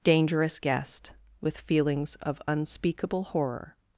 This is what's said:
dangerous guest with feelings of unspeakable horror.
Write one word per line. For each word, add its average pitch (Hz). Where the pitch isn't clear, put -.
dangerous 160
guest -
with -
feelings 147
of -
unspeakable 165
horror. 139